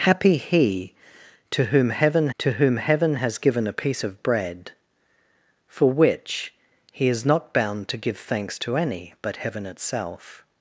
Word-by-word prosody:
Happy 185 -1 +5
he, 100 - +1 0.6
to - - +2
whom 130 -4 +3
heaven 150 +4 +3
to 140 -3 +1
whom 130 -3 +3
heaven 155 +4 +2
has 120 -4 -2
given 120 -5 +1
a 100 - -4
piece 135 -5 -3
of 100 0 -9
bread 90 -8 -2 1.0
for 135 -3 +3
which 160 +4 +1 0.4
he 130 - +1
is 120 -1 -2
not 150 +3 +2
bound 105 -3 -1
to - - -3
give 110 -2 -4
thanks 100 -1 -5
to 120 +2 -3
any 90 - -3
but - - -5
heaven 105 -2 -7
itself!" 90 -3 -8
125 Hz, 160 wpm, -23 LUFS, 105-150 Hz, 1.0 s, Happy